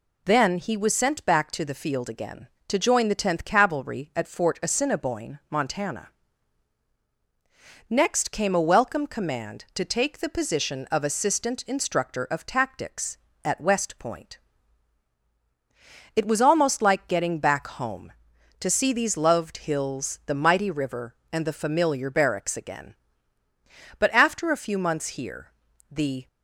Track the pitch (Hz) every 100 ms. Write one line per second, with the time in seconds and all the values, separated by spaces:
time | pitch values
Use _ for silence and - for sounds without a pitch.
0 | _ _ - 233 208 180 196 214 214 -
1 | 262 302 - 160 - - 151 139 - 135
2 | 120 110 104 - - _ - 196 226 247
3 | 220 196 202 165 - 214 202 147 123 120
4 | 147 - - - 170 - 165 - 285 185
5 | 131 110 123 139 _ 151 135 - 202 107
6 | 78 _ _ _ _ _ _ _ _ _
7 | _ _ _ _ _ _ - - _ 240
8 | 349 - - - 208 180 160 190 254 302
9 | 294 - 175 123 107 110 - - 214 233
10 | 285 - 311 339 294 151 - 135 135 156
11 | 147 - 208 - 233 247 - 269 - -
12 | 127 - 127 165 - 262 262 - 104 -
13 | - - _ _ 151 - 160 196 - -
14 | 123 90 - - _ _ _ _ _ _
15 | _ _ _ _ _ _ _ _ - -
16 | - - 214 214 262 320 277 - 208 196
17 | - 175 170 165 147 143 - - 120 92
18 | 90 _ _ _ _ _ 190 - 269 240
19 | 226 160 160 170 165 - - 143 139 135
20 | 147 - - 143 160 185 202 147 135 120
21 | 117 _ _ 160 156 147 160 160 170 135
22 | 135 147 139 101 - - - 95 71 -
23 | _ _ _ _ _ _ _ - - -
24 | 208 226 302 - 330 285 - 196 180 160
25 | - - 110 64 - _ _ _ _ 143
26 | 143 131 127 _